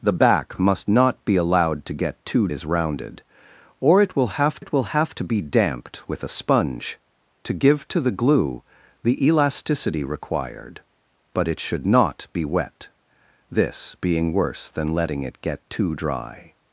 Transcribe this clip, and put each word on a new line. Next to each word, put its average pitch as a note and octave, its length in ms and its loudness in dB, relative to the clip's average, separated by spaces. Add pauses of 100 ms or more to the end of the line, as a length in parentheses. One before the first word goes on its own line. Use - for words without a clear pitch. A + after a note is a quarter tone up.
The G#2 100 2
back F#2+ 460 2
must F#2+ 280 2
not B2 380 2
be G2+ 100 2
allowed E2+ 500 2
to - 80 -8
get D2+ 320 -4
too A2+ 260 2
is D2 140 -6
rounded, D2+ 580 -4 (560)
or F3 220 6
it G3 140 0
will B2+ 120 2
have C#3+ 340 -2
it - 140 -10
will C3+ 120 2
have D3+ 340 -2
to F#2+ 80 -4
be G#2+ 160 0
damped D#2 680 -2
with D#2 140 -4
a D2 60 -6
sponge, D#2 720 0 (440)
to A2+ 100 -6
give C3+ 360 2
to E3+ 120 -2
the B2 100 2
glue F#2 520 2 (400)
the B2 220 0
elasticity C#3+ 760 0
required, C2 760 -6 (520)
but F2+ 140 0
it D#2+ 140 -2
should C#2+ 240 -6
not G2+ 480 2
be E2 120 -2
wet, D2+ 440 -4 (640)
this - 500 -2
being E2 320 0
worse E2+ 380 -2
than D#2+ 240 -2
letting D2+ 280 -2
it C2 180 -10
get D2+ 280 -6
too F2 260 -2
dry. C2 640 -8 (180)